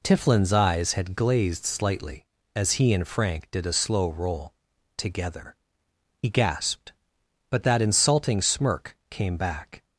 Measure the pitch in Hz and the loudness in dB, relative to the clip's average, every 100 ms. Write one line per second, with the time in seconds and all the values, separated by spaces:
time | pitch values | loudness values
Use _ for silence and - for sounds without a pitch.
0 | - 196 - 113 95 104 98 85 87 - | 4 4 6 4 4 4 2 2 -2 -4
1 | 92 92 117 127 95 82 - - 101 95 | -4 -2 0 2 0 -2 -6 -2 -2 -2
2 | - - _ _ _ 104 98 - 127 95 | -8 -14 _ _ _ -4 -2 2 4 2
3 | 87 - 104 80 - 92 85 82 - 107 | 0 -2 -2 -2 -6 -4 -2 -2 0 0
4 | 90 80 90 80 - _ _ _ _ - | 0 -2 -4 -4 -8 _ _ _ _ -8
5 | 101 92 87 - - _ _ _ _ _ | -6 -4 -6 -8 -16 _ _ _ _ _
6 | _ _ 120 123 101 73 - - - _ | _ _ -2 2 0 0 -6 -6 -12 _
7 | _ _ _ _ _ 123 131 120 107 104 | _ _ _ _ _ 0 2 4 4 4
8 | - 147 - 104 - - 135 82 - _ | 4 2 2 0 0 0 -2 -2 -8 _
9 | _ - 98 87 90 80 - - _ | _ -4 -4 -2 -4 -6 -12 -20 _